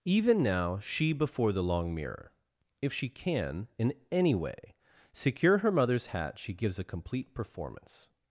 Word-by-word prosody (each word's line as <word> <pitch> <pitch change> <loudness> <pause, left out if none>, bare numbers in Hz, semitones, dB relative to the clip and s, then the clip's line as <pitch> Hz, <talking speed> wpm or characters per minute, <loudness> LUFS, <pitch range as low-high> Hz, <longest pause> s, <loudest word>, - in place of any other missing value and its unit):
Even 220 +3 +5
now 90 - +1
she 155 +9 +1
before 145 -7 +1
the 95 -1 -1
long 85 -1 0
mirror. 80 -3 -8 0.5
If 140 0 -1
she 135 0 -2
can, 125 - -3
in 120 +4 +1 0.2
any 180 -3 +5
way, 85 -8 -5 0.4
secure 170 - +4
her 220 +1 +3
mother's 125 - +3
hat 75 -5 -5
she - - -7
gives 95 0 -3
a - - -3
complete 90 +8 -7
performance. - - -10
120 Hz, 160 wpm, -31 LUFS, -, 0.5 s, Even